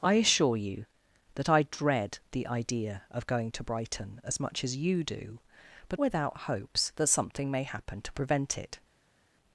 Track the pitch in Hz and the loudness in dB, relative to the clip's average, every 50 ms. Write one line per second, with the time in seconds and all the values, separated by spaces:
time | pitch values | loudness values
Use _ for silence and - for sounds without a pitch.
0 | - 180 202 226 220 - - - 165 131 117 110 101 101 98 107 107 _ _ _ | 4 6 6 6 6 6 6 6 6 4 4 2 -2 -4 -6 -8 -10 _ _ _
1 | _ _ _ _ _ _ _ - 135 - 160 156 151 - - - 147 147 139 120 | _ _ _ _ _ _ _ -2 4 6 6 6 6 2 -2 0 2 2 2 2
2 | 104 107 - - _ _ - 127 120 - 120 120 117 - 123 117 110 107 101 98 | 0 -2 -6 -14 _ _ -4 -4 -2 -2 -2 -2 -2 -2 -2 -2 -2 -4 -6 -10
3 | - _ - 120 - - 127 120 113 113 - - 117 - 117 113 113 - - - | -12 _ -8 -8 -4 -2 -2 -2 -2 -4 -6 -8 -6 -4 -4 -4 -4 -4 -6 -8
4 | 107 101 104 120 - - - - 143 - - - - 127 123 135 156 180 190 175 | -8 -10 -10 -10 -6 -6 -4 -2 -4 -4 -4 -4 -4 -4 -2 0 0 2 2 0
5 | 156 - 107 104 104 104 110 - _ _ _ - - - - - - - 185 285 | 0 -2 -6 -8 -8 -12 -14 -16 _ _ _ -20 -20 -20 -20 -20 -8 -8 -2 0
6 | 285 262 - 160 147 - - - - - 127 101 107 - _ - - - - - | 0 0 2 0 0 -2 -4 -6 -4 -4 -4 -4 -4 -4 _ -2 -2 -2 0 0
7 | 151 147 - - 113 - - - 139 139 135 131 135 - - 104 - - - 98 | 2 4 4 2 2 -2 -4 -4 -2 -2 -2 -2 -2 -4 -8 -8 -8 -8 -10 -8
8 | - - - - 139 135 151 143 139 - - - - - - - _ _ _ _ | -8 -8 -4 -4 0 2 2 2 2 0 -4 -8 -6 -12 -14 -18 _ _ _ _
9 | _ _ _ _ _ _ _ _ _ _ | _ _ _ _ _ _ _ _ _ _